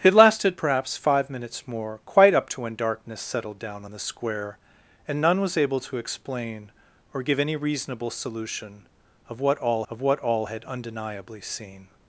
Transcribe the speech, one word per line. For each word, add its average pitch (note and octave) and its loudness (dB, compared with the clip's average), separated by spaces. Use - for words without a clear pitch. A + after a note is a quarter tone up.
It F#3+ 8
lasted G#3+ 8
perhaps C3+ -2
five C#3 2
minutes A#2+ -10
more, A2 -8
quite G3 8
up C3+ 2
to - -8
when A2+ -6
darkness A2+ -4
settled G#2+ -6
down G2+ -10
on G2+ -14
the G#2 -14
Square, G#2 -6
and D3 -2
none F3+ 4
was F#3+ -2
able C3+ 2
to - -8
explain A2+ -8
or C3+ -6
give C#3 0
any D3+ -2
reasonable C3+ -4
solution A2 -10
of A#2 -10
what C#3 2
all A#2 0
of A#2 -10
what C#3 2
all A2+ 0
had G#2+ -10
undeniably A2 -10
seen. G2 -14